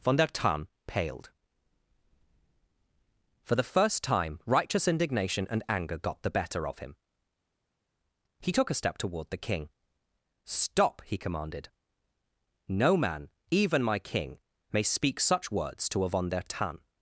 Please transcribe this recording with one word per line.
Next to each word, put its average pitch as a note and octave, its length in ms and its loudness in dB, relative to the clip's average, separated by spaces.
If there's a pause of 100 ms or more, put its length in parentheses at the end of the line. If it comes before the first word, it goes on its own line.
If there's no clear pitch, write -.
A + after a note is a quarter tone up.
Von B2+ 140 2
der D#3 120 4
Tann D#2 400 0 (200)
paled. D2 420 -4 (2250)
For - 120 -2
the B2 80 2
first G3+ 400 2
time E2+ 420 0
righteous C#3 420 2
indignation C3 640 0
and A2 180 0
anger F2 300 -2
got - 260 -4
the F#2 80 0
better F2 360 -2
of C#2+ 120 -8
him. C#2 160 -12 (1400)
He - 120 0
took B3+ 180 2
a E3+ 40 0
step - 240 -2
toward E2+ 320 -6
the F#2 80 -6
king. E2 320 -4 (760)
"Stop!" - 600 0
he G2+ 120 -4
commanded. D#2 520 -6 (1000)
"No B2+ 300 4
man, D#2+ 320 -2 (220)
even E3 320 4
my G#2+ 160 2
king, D2 400 -4 (320)
may G#2+ 120 2
speak - 360 0
such - 320 0
words D#2+ 380 -2
to F#2+ 140 2
a F#2 60 0
Von F2+ 200 0
der F2+ 120 0
Tann." E2 380 -4 (220)